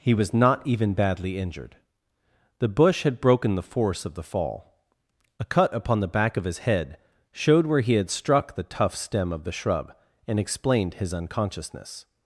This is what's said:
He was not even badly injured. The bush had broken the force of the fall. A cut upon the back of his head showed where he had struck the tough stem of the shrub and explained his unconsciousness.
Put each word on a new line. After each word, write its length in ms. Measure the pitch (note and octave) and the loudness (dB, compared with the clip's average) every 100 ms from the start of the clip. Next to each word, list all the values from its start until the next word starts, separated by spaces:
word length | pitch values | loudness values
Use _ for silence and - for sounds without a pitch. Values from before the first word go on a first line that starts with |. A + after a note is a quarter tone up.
He 120 | B2+ | 2
was 180 | A2 G2+ | 2 2
not 320 | A#2 B2 C3 | 4 4 4
even 300 | C#3+ A2+ G#2+ | -2 0 0
badly 420 | F#2+ G2 F2+ F#2 F#2+ | 2 0 0 -4 -4
injured. 380 | F#2 D#2+ A#1 - _ _ _ _ _ _ _ _ | -6 -8 -14 -18 _ _ _ _ _ _ _ _
The 100 | A#2 | -2
bush 360 | G2+ E3+ F3 | 6 4 4
had 180 | D3+ B2 | -2 2
broken 320 | B2+ B2 A2+ | 4 4 4
the 160 | F#2+ - | 0 -2
force 340 | B2+ G#2+ F2 | -2 -2 -2
of 120 | F#2 | -8
the 80 | D#2+ | -10
fall. 640 | - F#2+ D2+ G#1 - _ _ _ _ _ _ _ | -6 -4 -4 -8 -16 _ _ _ _ _ _ _
A 60 | |
cut 260 | - F3 F#3 | -2 2 2
upon 240 | A2+ - G#2+ | 0 -2 0
the 80 | F#2+ | 0
back 300 | G#2+ A2 - | 0 0 0
of 60 | |
his 160 | F2+ E2 | -4 -4
head 380 | - G2 D2 D2 _ _ _ | 0 0 -2 -12 _ _ _
showed 360 | - - D#3+ D#3 | -2 4 4 4
where 140 | D3 | 0
he 120 | A#2 | 2
had 160 | A2 F#2+ | 2 0
struck 460 | - - C3+ - | -4 2 2 0
the 80 | - | -10
tough 320 | F2+ - A2 | -10 -2 -2
stem 360 | - - A2 F2+ | -2 -4 -2 -2
of 120 | E2 | -4
the 80 | E2+ | -6
shrub 420 | - A2+ E2+ - - _ _ - | -4 -2 -2 -4 -18 _ _ -4
and 120 | G#2+ | -2
explained 560 | F#2+ - C3 B2 F2+ | -2 -4 0 2 0
his 180 | - F#2 | -4 -6
unconsciousness. 920 | F2 E2+ - G#2 - D#2+ - - - - _ | -4 -4 -2 -4 -4 -12 -14 -16 -18 -20 _